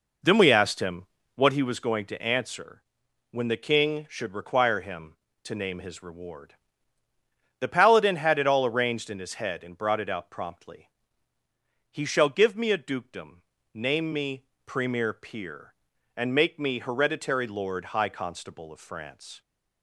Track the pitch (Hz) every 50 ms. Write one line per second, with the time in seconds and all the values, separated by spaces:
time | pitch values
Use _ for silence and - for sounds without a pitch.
0 | _ _ _ _ - 165 196 226 196 147 117 107 104 - - - 107 92 87 87
1 | 92 _ _ _ _ _ _ - 131 143 135 143 135 123 120 - - 120 113 107
2 | 101 - 107 - - 117 120 127 120 - - - - - - _ _ _ _ _
3 | _ _ _ _ _ _ - 117 120 117 117 113 - - 147 147 147 151 151 151
4 | 151 _ - - 123 104 92 104 - - - 127 123 120 110 98 90 101 92 82
5 | 80 78 78 _ _ _ _ _ _ - 117 104 98 95 90 90 90 92 82 -
6 | - 87 82 85 90 87 82 71 71 _ _ _ _ _ _ _ _ _ _ _
7 | _ _ _ _ _ _ _ _ _ _ _ _ 127 123 - 170 190 220 226 220
8 | 196 202 185 151 147 160 156 143 139 139 139 135 131 120 110 123 123 120 117 110
9 | - - 107 95 92 87 - - 117 98 87 82 - 87 87 _ 107 107 107 107
10 | 101 95 95 87 - _ - - 95 85 85 _ - - 82 - _ _ _ _
11 | _ _ _ _ _ _ _ _ _ _ _ _ _ _ _ _ _ _ _ 147
12 | 147 139 - 175 151 143 127 185 208 226 190 214 233 220 202 175 127 - 139 127
13 | - _ - 95 80 73 80 87 _ _ _ _ _ _ _ 107 117 131 147 160
14 | 165 160 156 147 143 139 135 127 _ _ _ _ _ - - 135 127 127 123 120
15 | 117 110 104 _ - - - 113 95 82 73 71 - - _ _ _ _ _ _
16 | _ _ _ 117 120 123 127 143 165 170 170 - 147 139 127 117 - 123 123 123
17 | 143 147 160 147 - - 135 127 123 113 101 101 98 95 92 92 87 - - 110
18 | 107 101 - - 95 87 85 - - 98 82 - 82 78 78 - - - 92 82
19 | 78 71 67 _ - - - - _ _ _ _ _ _ _ _